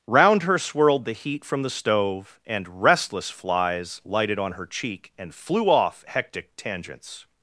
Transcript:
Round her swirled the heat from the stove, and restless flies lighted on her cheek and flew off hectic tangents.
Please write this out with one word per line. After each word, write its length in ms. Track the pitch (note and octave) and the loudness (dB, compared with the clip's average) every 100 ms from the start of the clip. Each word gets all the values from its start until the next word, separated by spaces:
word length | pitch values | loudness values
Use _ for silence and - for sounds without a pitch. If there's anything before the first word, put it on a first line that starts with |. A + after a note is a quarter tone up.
| - | 4
Round 360 | B2+ F#3 G#3+ | 6 8 6
her 140 | E3+ F3+ | 2 -2
swirled 480 | - D3 D3+ C#3 | -2 2 4 4
the 80 | A2+ | -2
heat 320 | A2+ D3 C#3+ | -10 -10 -10
from 160 | - C#3 | -6 -6
the 80 | C3+ | -4
stove, 720 | - A#2 G#2+ G2+ F#2+ G2 _ - | -4 0 2 2 -4 -10 _ -8
and 340 | G#2+ F2+ F#2 | -8 -8 2
restless 480 | A#2 E3+ - G2 - | 4 4 0 -8 -10
flies 720 | - F#2 F2+ F2+ F2 F2 - | -10 -2 0 0 -2 -8 -14
lighted 360 | - G#2 G#2+ G2+ | -4 -2 -2 -2
on 140 | G2 | -6
her 120 | F2 | -8
cheek 460 | E2+ - B2 F#2+ - - | -12 -8 -8 -10 -16 -18
and 160 | F2 | -18
flew 360 | - - G3+ G3+ | -16 -4 -2 4
off 340 | D3 F2+ - - | 4 2 -4 -8
hectic 440 | C3 - F#2 - - | -6 -6 -12 -14 -12
tangents. 720 | A#2 F#2 E2+ B1+ - - _ _ | -8 -8 -10 -18 -18 -20 _ _